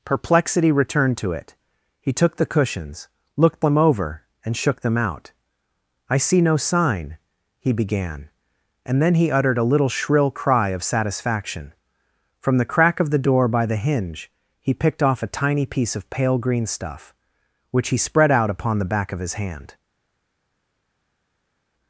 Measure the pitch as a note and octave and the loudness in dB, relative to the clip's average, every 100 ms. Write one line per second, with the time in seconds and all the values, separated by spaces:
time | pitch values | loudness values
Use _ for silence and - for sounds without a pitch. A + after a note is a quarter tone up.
0 | - C3+ - E3+ - F3+ D#3+ C#3 C3 D3+ | -2 -4 2 2 4 0 2 2 0 0
1 | C3 A#2+ G2 D#2+ - _ _ _ _ _ | 0 0 -4 -4 -8 _ _ _ _ _
2 | - B2+ E3+ - E3 D#3 B2+ - D2+ D2 | -6 0 0 2 -2 0 0 -4 -10 -14
3 | - _ _ - D#3+ - D#3 D3 D#3+ A2+ | -18 _ _ 2 2 2 2 4 4 2
4 | D#2 D#2 _ _ A2+ A#2 D3 C3 A#2+ A2+ | -4 -6 _ _ -6 -2 -2 0 -2 -2
5 | A2 D2 - _ _ _ _ _ _ _ | -2 -6 -16 _ _ _ _ _ _ _
6 | _ C3+ - F#3 E3 D#3 - F3 D#3+ F#2+ | _ -2 2 4 4 2 0 0 0 -2
7 | D2 D#2 _ _ _ _ C3 A2+ G#2 G#2 | -6 -14 _ _ _ _ -2 -2 0 -2
8 | F2+ D2 D2 _ _ _ _ _ - C3 | -4 -8 -16 _ _ _ _ _ -2 0
9 | E3 E3+ E3 C3+ C3 A#2+ A#2 D3 C3+ - | 2 2 2 2 0 0 2 2 0 -2
10 | - D3 C#3+ - - B2 G2+ F#2 - A#2 | 0 2 2 -2 0 2 0 -2 -2 -2
11 | G#2+ - B2 G#2+ - - D2 _ _ _ | -2 -4 -4 -4 -6 -12 -12 _ _ _
12 | _ _ _ _ - B2+ A#2+ - E3 E3+ | _ _ _ _ 0 0 2 2 2 2
13 | D#3 C#3+ C3+ C3 A#2+ A#2 A2+ G#2+ B2 C#3 | 0 2 2 2 2 0 0 -2 -2 -2
14 | F2+ D#2 - _ _ _ - C3 D#3+ - | -4 -10 -16 _ _ _ -4 0 0 2
15 | C#3 B2+ G#2+ - C#3+ D3 C3+ - A#2+ G#2 | 0 0 -4 -4 -2 0 -2 -2 -2 -4
16 | - - C3 C3 B2 A#2+ A2 - E2+ C#2 | -8 -2 0 0 0 -2 -2 -6 -8 -12
17 | - _ _ _ _ _ _ B2+ - B2 | -18 _ _ _ _ _ _ -2 0 -2
18 | - D#3+ D3+ B2+ G#2+ G2 A#2+ G#2+ F#2 G#2 | 0 2 4 4 0 -2 -2 -2 0 -2
19 | F#2+ F2+ F2+ - G2+ D2+ C#2 - _ _ | -4 -6 -6 -6 -8 -10 -16 -20 _ _
20 | _ _ _ _ _ _ _ _ _ _ | _ _ _ _ _ _ _ _ _ _
21 | _ _ _ _ _ _ _ _ | _ _ _ _ _ _ _ _